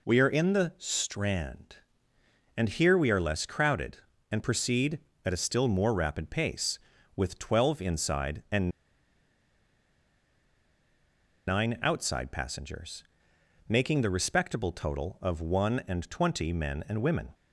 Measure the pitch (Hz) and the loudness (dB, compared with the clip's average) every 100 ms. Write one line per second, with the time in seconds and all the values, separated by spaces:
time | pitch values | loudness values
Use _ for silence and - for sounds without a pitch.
0 | - 120 135 147 175 202 170 - - - | 6 6 6 4 4 4 0 -4 -6 -4
1 | - 101 101 92 69 67 - - _ _ | -4 -2 0 0 -2 -8 -18 -20 _ _
2 | _ _ _ _ _ - 113 - 170 185 | _ _ _ _ _ -2 -2 4 4 6
3 | 147 98 82 78 - - 151 127 62 - | 4 4 2 -2 -4 0 0 0 -4 -12
4 | _ _ _ 107 - 113 - 123 143 151 | _ _ _ -4 0 -2 0 0 0 -4
5 | _ _ 92 90 - 120 131 92 107 101 | _ _ -4 -2 0 0 2 4 2 2
6 | 78 82 80 - 156 - - - _ _ | 0 -2 -6 -4 -4 -4 -6 -6 _ _
7 | _ - 92 - - 113 135 156 92 80 | _ -2 -2 -2 0 4 4 2 -2 -2
8 | - 71 69 85 _ 104 90 - _ _ | -2 -2 -2 -6 _ 0 0 -4 _ _
9 | _ _ _ _ _ _ _ _ _ _ | _ _ _ _ _ _ _ _ _ _
10 | _ _ _ _ _ _ _ _ _ _ | _ _ _ _ _ _ _ _ _ _
11 | _ _ _ _ - 95 113 117 151 165 | _ _ _ _ -2 0 0 0 -2 -2
12 | - 62 64 - 65 - 71 - - - | -2 -4 -4 -6 -6 -8 -10 -10 -12 -16
13 | - _ _ _ _ _ - 113 135 151 | -20 _ _ _ _ _ 0 2 2 2
14 | 110 92 - 120 120 113 92 - 78 71 | 2 0 0 -2 -2 -2 -4 -2 -4 -2
15 | 82 - 92 82 82 92 104 123 - 87 | -6 -4 -4 -2 0 2 2 0 -2 -4
16 | - - 175 - 80 87 73 71 - 107 | -4 -2 0 0 -2 -2 -2 -4 -4 -2
17 | 135 160 57 - _ | 0 -2 -6 -16 _